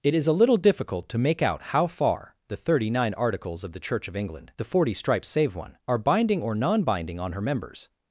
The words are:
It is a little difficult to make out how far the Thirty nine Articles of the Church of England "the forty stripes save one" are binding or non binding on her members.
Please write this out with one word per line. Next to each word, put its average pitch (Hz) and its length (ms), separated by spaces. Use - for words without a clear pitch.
It 147 120
is 156 100
a 156 80
little 226 240
difficult 160 520
to 117 100
make 151 240
out 87 180
how 156 240
far - 500
the 101 100
Thirty 127 320
nine 120 240
Articles 95 500
of 87 100
the - 60
Church - 280
of 90 100
England 80 400
"the 113 60
forty 135 320
stripes - 320
save 147 280
one" 90 220
are 123 120
binding 196 420
or 110 140
non 165 260
binding 87 380
on 90 140
her 98 80
members. 123 460